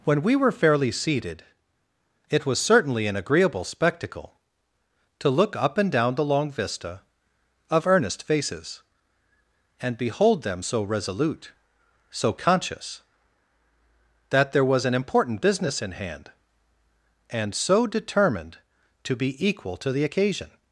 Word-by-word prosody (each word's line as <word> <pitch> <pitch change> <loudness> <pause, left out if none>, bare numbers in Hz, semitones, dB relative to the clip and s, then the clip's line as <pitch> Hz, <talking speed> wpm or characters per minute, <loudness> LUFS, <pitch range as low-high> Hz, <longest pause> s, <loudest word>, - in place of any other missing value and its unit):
When 145 -1 +2
we 245 +5 +4
were 270 -3 +4
fairly 150 - +3
seated, 110 - -3 0.9
it 150 0 +2
was 130 -4 0
certainly 135 - +4
an 105 -1 -2
agreeable 150 - +2
spectacle 170 0 -3 0.8
to 150 - +2
look 190 +10 +2
up - - -1
and 205 -3 +2
down 125 -2 +2
the 155 - 0
long 145 +1 +1
vista 140 - -7 0.7
of 160 0 +2
earnest 185 0 +2
faces, 135 - -3 1.0
and 125 -2 -5
behold 200 - +2
them 90 -4 -6
so 105 +4 -2
resolute, 105 -1 -4 0.6
so - - 0
conscious - - -1 1.3
that 135 0 +3
there 145 -2 +4
was 130 -1 +2
an 125 -1 +1
important 125 - 0
business 190 -9 +1
in 105 -4 -7
hand, 85 - -11 1.0
and 105 -3 -4
so 190 - +3
determined 205 - -1 0.4
to 130 - -3
be 135 +6 -3
equal 95 - -2
to 135 - -4
the 140 +3 0
occasion. 195 +4 -1
140 Hz, 135 wpm, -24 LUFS, 120-185 Hz, 1.3 s, we